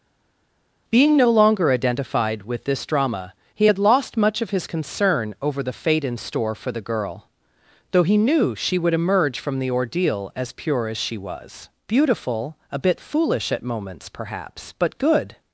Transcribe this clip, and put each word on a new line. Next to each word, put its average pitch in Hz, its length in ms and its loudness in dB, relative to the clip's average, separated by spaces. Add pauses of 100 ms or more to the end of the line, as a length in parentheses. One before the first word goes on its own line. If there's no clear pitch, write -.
(880)
Being 294 280 6
no 247 140 6
longer 214 420 4
identified 120 720 0
with 117 180 -4
this - 240 -2
drama 117 460 -2 (220)
he 208 120 2
had 208 140 4
lost 220 380 2
much 214 260 0
of 196 80 -6
his 196 160 -2
concern 151 760 -2
over 139 200 -2
the 120 120 -4
fate 156 320 0
in 120 100 -2
store 110 380 -2
for - 180 -6
the 110 80 -6
girl, 104 480 -6 (640)
though 180 120 4
he 190 120 4
knew 214 400 2
she - 220 -2
would 165 160 2
emerge 165 440 0
from 135 200 -4
the 131 120 -2
ordeal 123 640 -2
as 127 200 -6
pure 127 340 -2
as 110 80 -6
she - 220 -6
was 90 500 -12 (180)
beautiful 165 680 0 (160)
a 139 60 -4
bit 175 200 2
foolish 247 540 -2
at 127 100 -4
moments, 104 460 -8
perhaps, - 640 -10
but - 240 -2
good. 208 400 0 (180)